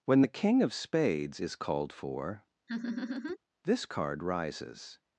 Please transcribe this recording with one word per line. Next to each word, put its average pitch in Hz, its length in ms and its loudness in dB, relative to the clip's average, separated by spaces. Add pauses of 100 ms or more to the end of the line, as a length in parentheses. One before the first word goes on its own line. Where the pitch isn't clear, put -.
When 135 160 8
the 131 80 8
king 240 340 4
of 147 100 4
spades 82 680 0
is 85 140 -4
called 73 360 -2
for, 73 520 -6 (1200)
this 240 220 0
card 76 400 -4
rises. 80 760 -6 (200)